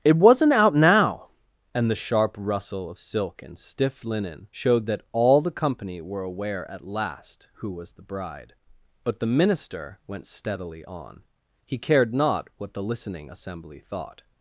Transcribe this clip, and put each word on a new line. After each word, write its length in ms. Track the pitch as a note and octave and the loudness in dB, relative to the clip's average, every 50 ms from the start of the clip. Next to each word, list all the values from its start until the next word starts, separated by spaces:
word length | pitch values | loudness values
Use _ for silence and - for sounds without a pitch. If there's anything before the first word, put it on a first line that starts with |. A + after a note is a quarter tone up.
| _ | _
It 140 | D3+ D#3+ | 6 6
wasn't 340 | D#3+ F#3 A3+ B3+ - D#4 D4+ | 8 8 8 8 8 6 4
out 220 | C#4 A3+ G#3 G#3+ D3 | 6 6 6 6 6
now! 540 | D3 D#3 E3+ G3 A3 F#3 A2+ E2+ - - _ _ _ _ _ _ _ _ _ _ | 6 6 6 6 6 4 2 -2 -6 -14 _ _ _ _ _ _ _ _ _ _
and 160 | A#2+ A#2+ A2+ | 0 0 0
the 60 | A2 | 0
sharp 400 | - - - A#2+ G#2+ A2 G#2 - | -2 -2 0 2 2 2 2 -2
rustle 520 | G#2 G2+ G2+ G2+ G2 - - G2+ F#2+ F#2 E2 | -6 -4 -2 -2 -2 -4 -6 -8 -8 -8 -10
of 100 | F2+ | -12
silk 440 | - - - - G#2+ G2 F2 _ - | -14 -14 -6 -4 -4 -4 -4 _ -14
and 160 | - D2+ F2 - | -18 -18 -16 -16
stiff 460 | - - - - C3+ C3+ - - - | -16 -16 -2 -2 -2 -2 -2 -6 -8
linen 420 | A2+ A2 G#2+ G2+ F2 D#2 - G#2 _ | -6 -4 -4 -4 -6 -8 -14 -18 _
showed 360 | _ - - C3 A#2+ A#2 A2 | _ -2 2 2 2 2 2
that 140 | G#2+ G#2+ - _ _ | -2 -6 -6 _ _
all 300 | - A#2 A#2 B2 C3+ D3 | -2 2 4 6 6 4
the 100 | D#3 E3+ | 4 0
company 500 | D#3+ - D#3+ C#3+ B2+ - G#2+ F#2+ F2+ F2 | -4 -2 -4 -4 -4 -4 -8 -10 -10 -10
were 200 | D#2+ F#2 G2 G2 | -10 -8 -8 -8
aware 480 | F#2+ F#2 F2+ F#2 G2+ G#2 G2+ F#2 E2+ - | -8 -8 -8 -6 -6 -6 -6 -6 -8 -10
at 140 | G2 F#2+ - | -14 -16 -12
last 640 | F#2 G2+ G#2+ G#2+ F2+ C#2 - - - - _ - _ _ | -8 -6 -4 -4 -6 -8 -12 -16 -20 -20 _ -20 _ _
who 160 | _ - G2+ | _ -10 -8
was 220 | F2+ E2+ F2 - - | -8 -10 -12 -14 -16
the 100 | - F#2+ | -20 -14
bride; 500 | - G2 F#2+ F#2 E2+ C#2+ C#2+ B1 _ _ _ _ _ - _ _ _ _ _ _ | -10 -8 -8 -8 -8 -10 -14 -18 _ _ _ _ _ -20 _ _ _ _ _ _
but 160 | - G#2 _ | -6 -4 _
the 80 | A#2 | -2
minister 720 | A2+ B2 C#3 F3+ G#3 G3 - - - - E2+ D2 C#2+ G2+ _ _ | 0 2 4 4 2 2 -2 -6 -12 -12 -12 -12 -14 -16 _ _
went 200 | - G2+ F#2+ - | -12 -12 -12 -12
steadily 580 | - - - - A2 G2+ F#2 F#2 E2+ D#2+ E2 - | -14 -16 -10 -8 -8 -6 -6 -8 -10 -12 -14 -14
on. 380 | - F#2 E2+ C#2 G1+ - - _ _ _ _ _ _ _ _ _ | -14 -14 -14 -14 -16 -18 -20 _ _ _ _ _ _ _ _ _
He 140 | _ C3+ B2 | _ -10 -8
cared 340 | - - D#3 C3+ B2 A2+ A#2 | 0 4 4 4 4 4 2
not 360 | C3+ D3+ D3 G#2+ E2 - _ _ | 0 2 2 2 0 -4 _ _
what 160 | _ G2+ G2 _ | _ -12 -10 _
the 80 | G#2 G2 | -6 -4
listening 480 | G#2+ A#2 - - G#2+ F#2 D#2 D2 C2+ | -4 -6 -6 -6 -8 -8 -8 -10 -12
assembly 480 | - - - G2 F2 E2+ D#2+ D#2 D2 C#2 | -14 -12 -12 -12 -12 -12 -14 -16 -18 -18
thought. 420 | _ _ G2+ F#2 D2+ - - - _ _ _ _ | _ _ -8 -8 -8 -10 -14 -20 _ _ _ _